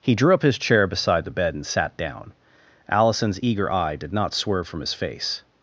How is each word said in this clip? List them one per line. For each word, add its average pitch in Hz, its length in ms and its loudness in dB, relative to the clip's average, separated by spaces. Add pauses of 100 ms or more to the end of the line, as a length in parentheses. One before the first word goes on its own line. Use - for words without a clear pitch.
He 123 140 4
drew 139 180 4
up 185 80 2
his 143 160 4
chair 104 300 4
beside 90 380 0
the - 60 -8
bed 85 220 -2
and 73 120 -8
sat 78 300 -2
down. 90 380 -10 (560)
Allison's 110 520 2
eager 107 300 0
eye 80 260 -2
did 76 160 -10
not 104 200 -2
swerve 92 340 -4
from 82 140 -10
his - 120 -6
face. - 500 -8 (200)